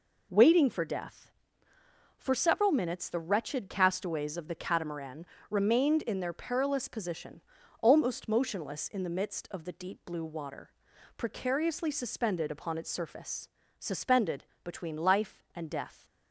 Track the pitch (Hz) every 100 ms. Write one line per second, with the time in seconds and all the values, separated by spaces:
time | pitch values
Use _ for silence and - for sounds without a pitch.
0 | _ _ _ 185 277 339 277 - 160 135
1 | - - - _ _ _ _ _ _ _
2 | _ _ - 254 339 - 415 277 170 180
3 | - 175 165 208 - 269 190 - 185 -
4 | 180 156 151 160 156 165 - 170 156 147
5 | 139 135 170 - - 202 202 240 285 311
6 | 240 190 175 170 - 247 277 277 - 220
7 | 175 160 - - _ _ - _ 220 311
8 | 262 - - 214 269 190 139 151 - 190
9 | 180 175 208 - - 175 160 - 180 -
10 | - 170 160 151 143 135 - _ _ _
11 | - - 226 - 254 277 330 - 320 -
12 | 240 - 226 180 151 147 - 160 165 -
13 | 165 - - - - _ _ _ - 196
14 | - 254 180 139 _ _ - - 165 156
15 | 175 202 214 _ _ - 160 151 127 -
16 | _ _ _